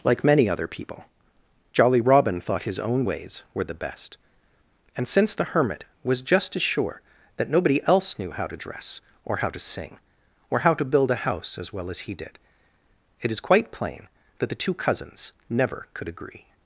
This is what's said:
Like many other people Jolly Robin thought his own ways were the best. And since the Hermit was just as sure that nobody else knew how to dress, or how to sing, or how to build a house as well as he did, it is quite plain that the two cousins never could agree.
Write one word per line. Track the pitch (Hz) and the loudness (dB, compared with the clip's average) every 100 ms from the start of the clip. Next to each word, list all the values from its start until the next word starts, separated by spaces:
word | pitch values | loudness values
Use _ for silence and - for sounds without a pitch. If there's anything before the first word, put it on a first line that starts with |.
Like | 131 120 | 2 2
many | 147 147 104 | 4 6 4
other | 85 82 | 0 -4
people | - - - - _ _ _ _ _ _ | -6 -12 -14 -16 _ _ _ _ _ _
Jolly | - 120 127 | 4 6 6
Robin | 117 139 113 90 | 6 6 6 -2
thought | - 92 | -4 -4
his | 113 98 | -4 -4
own | 104 127 | -2 0
ways | 113 78 92 - - | 0 -2 -8 -16 -8
were | - - | -6 -4
the | |
best. | 78 71 - - - _ _ _ _ _ _ _ - | -4 -8 -8 -18 -20 _ _ _ _ _ _ _ -6
And | 123 | 2
since | 196 214 - | 4 2 0
the | 170 | -2
Hermit | 170 123 76 - _ | 0 0 -2 -12 _
was | 123 131 | -2 -2
just | 127 185 - 190 | 2 2 2 -4
as | |
sure | - - 98 - _ _ _ - | -2 0 -2 -6 _ _ _ -6
that | 113 | 2
nobody | 156 175 139 - | 2 4 2 4
else | 190 - - | 4 2 -6
knew | 90 | -6
how | - 87 | -4 -6
to | 85 | -6
dress, | - - - - _ _ - | -12 -10 -8 -8 _ _ -6
or | 104 | -2
how | 90 | -2
to | - | -4
sing, | - - 80 - _ _ _ _ _ | -6 -6 -8 -16 _ _ _ _ _
or | 123 | 2
how | 165 | 2
to | 160 | 2
build | 131 139 131 | 2 2 2
a | 120 131 | 0 -2
house | 87 - - | -4 -6 -8
as | 90 | -8
well | 98 90 | -8 -6
as | 90 | -8
he | - | -8
did, | 101 - - _ _ _ _ _ _ _ _ | -10 -10 -16 _ _ _ _ _ _ _ _
it | 117 | -4
is | 110 | -4
quite | - 196 220 | 4 4 4
plain | - 95 65 - _ _ _ | -8 -8 -8 -20 _ _ _
that | 120 | -6
the | |
two | 110 - | -2 -4
cousins | - - 117 82 - - _ _ | 0 -2 -2 -6 -12 -12 _ _
never | 120 131 - - | 0 0 -4 -12
could | - - | -12 -12
agree. | - - - _ _ | -10 -16 -16 _ _